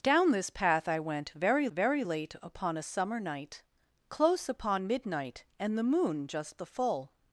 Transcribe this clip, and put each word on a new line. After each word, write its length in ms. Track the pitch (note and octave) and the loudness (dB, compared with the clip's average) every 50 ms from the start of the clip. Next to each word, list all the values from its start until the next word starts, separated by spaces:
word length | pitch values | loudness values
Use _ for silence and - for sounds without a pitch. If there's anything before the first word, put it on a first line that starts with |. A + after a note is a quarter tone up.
| - | 4
Down 280 | C4+ C#4+ E4 F#4 E4+ | 6 6 6 6 6
this 180 | A#3+ G3 F3+ - | 4 4 0 -4
path 380 | _ - G3+ F3 D#3 D#3+ - | _ 2 4 4 4 4 2
I 120 | F3+ D#3+ D#3+ | 0 -2 -2
went 300 | D#3 D#3+ D3+ D3 D3 - - | -2 -2 -4 -4 -4 -8 -6
very 340 | D3+ F3 G3+ B3 D4 D4 A#3+ | 0 2 2 4 2 0 0
very 340 | D3 E3+ G3 B3 D4 D4 B3 | 0 0 0 2 2 0 -2
late 320 | F3+ D#3+ D#3 D#3 - - - | -2 -2 -4 -4 -8 -12 -16
upon 340 | - E3+ _ - F#3+ E3+ D#3+ | -16 -14 _ -4 -4 -4 -4
a 60 | D#3+ | -4
summer 400 | D#3 - - G3+ F#3 G3+ A3+ A#3 | -8 -6 -4 -4 -2 -2 -4 -6
night, 420 | G3+ E3+ D3 C#3 D3 - - - _ _ _ _ _ _ _ _ _ _ | -6 -6 -6 -8 -10 -14 -16 -20 _ _ _ _ _ _ _ _ _ _
close 400 | - - D4+ E4 F#4 F4 - - | 0 4 4 4 4 2 -2 -6
upon 360 | B3 - - G#3+ G3 F#3+ F#3+ | -8 -4 -2 -2 -2 -2 0
midnight, 600 | F#3+ A#3+ C4+ - G#3+ E3+ D3 C#3 B2+ - - - _ _ | -2 -2 -2 -2 -4 -4 -4 -4 -6 -10 -16 -20 _ _
and 200 | _ G3 G#3+ G#3+ | _ -4 -2 -2
the 120 | A3+ A#3 B3 | 0 0 2
moon 380 | C#4+ F4+ F4+ F#3+ D3+ D3 C#3+ | 2 2 2 0 0 -4 -6
just 300 | C#3 - D3+ D3+ - - - | -4 -6 -6 -6 -8 -10 -12
the 80 | F3+ | -12
full. 440 | - _ - B3+ A#3+ F#3 C3+ C3 C3+ _ _ _ _ | -8 _ -2 0 0 0 -2 -6 -10 _ _ _ _